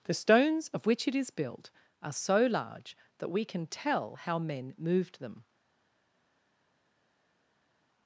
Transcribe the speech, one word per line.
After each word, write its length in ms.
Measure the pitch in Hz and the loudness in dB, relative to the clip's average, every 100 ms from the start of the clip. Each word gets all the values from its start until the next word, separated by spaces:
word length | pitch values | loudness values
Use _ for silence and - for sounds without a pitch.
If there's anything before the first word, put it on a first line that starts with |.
The 100 | - | -2
stones 560 | 165 - 226 294 320 - | 0 6 8 8 2 -2
of 160 | - | -2
which 220 | 214 240 - | 2 2 0
it 80 | |
is 140 | 269 262 | -2 -4
built 400 | - 131 - - _ _ _ | -4 -6 -6 -18 _ _ _
are 100 | 151 | -8
so 340 | - - 196 | -6 2 4
large 520 | 254 185 113 113 - - _ _ | 4 0 -4 -12 -16 -20 _ _
that 100 | - | -4
we 160 | 185 | -2
can 220 | 220 180 160 | -2 -6 -6
tell 480 | - 294 226 110 | -6 -2 -2 -4
how 260 | 131 - 170 | -8 -4 -4
men 360 | 160 139 131 - | -4 -6 -10 -6
moved 400 | 165 180 180 - | 0 0 0 -8
them. 260 | 123 113 _ _ _ _ _ _ _ _ _ _ _ _ _ _ _ _ _ _ _ _ _ _ _ _ _ _ | -14 -14 _ _ _ _ _ _ _ _ _ _ _ _ _ _ _ _ _ _ _ _ _ _ _ _ _ _